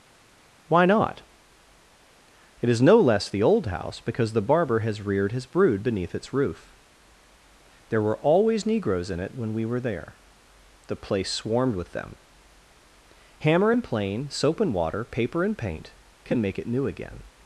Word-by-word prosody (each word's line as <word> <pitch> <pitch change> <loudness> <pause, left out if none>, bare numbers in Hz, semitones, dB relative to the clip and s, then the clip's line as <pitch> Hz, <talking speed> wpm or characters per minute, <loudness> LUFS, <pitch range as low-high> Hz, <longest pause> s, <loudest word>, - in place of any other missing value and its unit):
"Why 175 +3 +6
not? 205 +2 +2 1.4
It 120 - 0
is 120 0 +2
no 225 - +9
less 105 - +3
the - - -1
old - - +4
house - - -8
because 110 -1 -3
the 115 - +2
barber 140 -2 +2
has 110 -2 -5
reared 100 0 -1
his 125 0 -6
brood 160 - +2
beneath 105 -9 -3
its - - -10
roof. - - -3 1.1
There 110 -1 +1
were 110 +1 -1
always 205 +8 +3
Negroes 185 - -1
in 85 - -6
it 95 - -8
when 110 -4 -6
we 110 0 -3
were 120 +2 -3
there - - -7 0.7
the - - -6
place 95 -2 -4
swarmed 120 +1 -1
with 85 -1 -8
them. - - -10 1.2
Hammer 175 +9 +4
and 240 +1 +2
plane, 115 - -4
soap 145 +4 0
and - - +1
water, 85 +4 -2
paper 130 +7 -3
and 210 +2 -2
paint, 80 0 -9 0.3
can 120 - -1
make 95 -3 -3
it - - -13
new 130 +4 -2
again. - - -10
120 Hz, 165 wpm, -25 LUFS, 100-160 Hz, 1.4 s, no